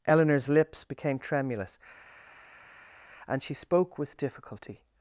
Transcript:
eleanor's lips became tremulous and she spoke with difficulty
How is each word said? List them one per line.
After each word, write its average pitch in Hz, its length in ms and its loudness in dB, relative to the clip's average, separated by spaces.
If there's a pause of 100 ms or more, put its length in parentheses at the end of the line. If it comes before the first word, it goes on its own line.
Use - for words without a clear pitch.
eleanor's 151 420 4
lips 151 340 2
became 135 360 -4
tremulous 127 580 -4 (1500)
and 135 160 -4
she - 100 -4
spoke 180 460 0
with 147 200 -6
difficulty - 680 -10 (140)